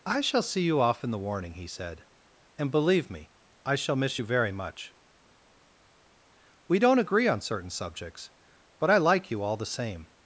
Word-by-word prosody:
"I 280 - 0
shall 275 -3 +2
see 190 -3 -2
you 165 -4 +2
off 120 -1 +2
in 120 - -3
the 110 - -4
warning," 100 -4 -6
he 90 0 -13
said 85 -2 -11 0.5
"And 145 -3 -3
believe 160 +2 +3
me 75 0 -15 0.3
I 140 +1 +2
shall 140 +1 -1
miss 135 0 -1
you 125 - -3
very 115 -2 +1
much. 95 -1 -10 1.7
We 180 +3 +3
don't 250 +2 +7
agree 220 0 +3
on - - +1
certain 95 -5 -6
subjects 90 - -9 0.5
but - - +3
I - - +9
like 180 +3 +3
you 110 -3 -4
all 105 +2 -2
the 110 - -7
same." 100 -12 -7
125 Hz, 185 wpm, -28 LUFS, -, 1.7 s, I